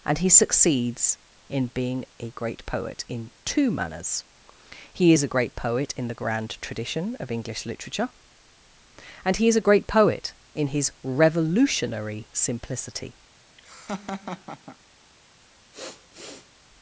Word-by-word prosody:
And 150 Hz, -, 0 dB
he 185 Hz, +3 st, 0 dB
succeeds 155 Hz, -, +7 dB, 0.3 s
in 135 Hz, -3 st, -3 dB
being 125 Hz, 0 st, -4 dB
a 115 Hz, -, -9 dB
great 115 Hz, 0 st, -9 dB
poet -, -, -7 dB
in 115 Hz, -2 st, -9 dB, 0.2 s
two 285 Hz, -5 st, +1 dB
manners. -, -, -4 dB, 0.7 s
He 175 Hz, -3 st, +6 dB
is 160 Hz, -2 st, +6 dB
a 140 Hz, -, -2 dB
great 125 Hz, -2 st, -2 dB
poet 125 Hz, +4 st, -3 dB
in 125 Hz, -2 st, -6 dB
the 120 Hz, -, -7 dB
grand 110 Hz, 0 st, -5 dB
tradition 160 Hz, -, -6 dB
of -, -, -10 dB
English 115 Hz, -1 st, -7 dB
literature, -, -, -6 dB, 1.1 s
and 190 Hz, 0 st, +1 dB
he 225 Hz, +2 st, +2 dB
is 230 Hz, -, +5 dB
a 225 Hz, -, +1 dB
great 205 Hz, -1 st, +5 dB
poet 210 Hz, -4 st, +2 dB, 0.2 s
in 150 Hz, -2 st, -2 dB
his 140 Hz, 0 st, -1 dB
revolutionary 130 Hz, -, +1 dB
simplicity. 125 Hz, 0 st, -4 dB
135 Hz, 120 wpm, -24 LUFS, 120-180 Hz, 1.1 s, succeeds